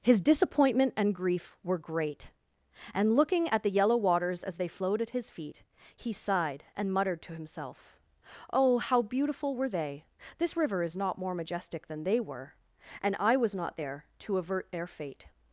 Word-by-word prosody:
His 245 -2 +7
disappointment 270 - +5
and 205 -1 +3
grief 180 -1 -2
were 185 +1 0
great, 160 -2 -5 0.6
and 210 +3 +3
looking 330 +5 +4
at 220 -7 +1
the 205 - +2
yellow 200 +4 +5
waters 180 -4 +2
as 190 -3 -5
they 180 0 -3
flowed 190 +5 -1
at 230 - -2
his 250 -1 -3
feet, 155 -3 -12 0.3
he 235 -2 -6
sighed 170 -9 -1
and 195 -1 -2
muttered 190 -3 0
to 165 - -11
himself: 160 -1 -10 0.5
"Oh 260 -2 +6
how 245 0 +3
beautiful 275 +4 -2
were 265 +1 0
they; 155 - -4 0.3
this 340 0 0
river 215 - +1
is 170 0 -2
not 190 -1 -2
more 185 -1 -3
majestic 170 -1 -6
than 155 0 -8
they 220 +6 +3
were! - - -10 0.5
and 200 0 +1
I 225 +4 +5
was 230 -6 +2
not 175 -3 -4
there 145 -1 -7
to 200 -3 -2
avert 185 +1 -3
their 175 -1 -5
fate!" 145 -6 -12
195 Hz, 180 wpm, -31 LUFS, 175-240 Hz, 0.6 s, His